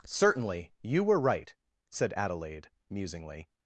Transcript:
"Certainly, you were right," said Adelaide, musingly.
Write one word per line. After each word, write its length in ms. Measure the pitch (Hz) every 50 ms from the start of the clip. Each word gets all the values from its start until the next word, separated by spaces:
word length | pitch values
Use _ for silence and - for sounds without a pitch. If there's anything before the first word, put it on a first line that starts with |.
| _
"Certainly, 680 | - - - 202 208 - 131 117 101 90 87 85 - _ _
you 220 | - 110 135 175 202
were 160 | 208 214 165
right," 360 | 131 131 107 80 - - - _ _ _ _ _ _ _
said 220 | - - 131 104 -
Adelaide, 520 | 101 101 95 87 85 82 78 78 76 73 - _ _ _ _
musingly. 580 | 98 101 98 87 85 82 80 76 76 78 78 _ _ _ _